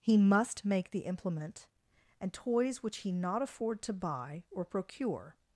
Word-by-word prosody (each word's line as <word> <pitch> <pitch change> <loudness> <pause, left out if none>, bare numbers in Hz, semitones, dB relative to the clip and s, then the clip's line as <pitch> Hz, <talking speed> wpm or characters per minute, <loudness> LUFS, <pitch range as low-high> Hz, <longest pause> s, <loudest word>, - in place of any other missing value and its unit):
He 220 0 +7
must 205 +2 +6
make 195 -3 +2
the 195 - -3
implement 175 -4 -5 0.5
and 190 -2 -4
toys 245 +1 +1
which 220 -1 -3
he 200 - -3
not 180 +6 0
afford 230 -5 -2
to 225 - -2
buy 150 -4 -5
or 180 -2 -4
procure. 190 +8 -4
195 Hz, 160 wpm, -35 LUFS, 180-225 Hz, 0.5 s, He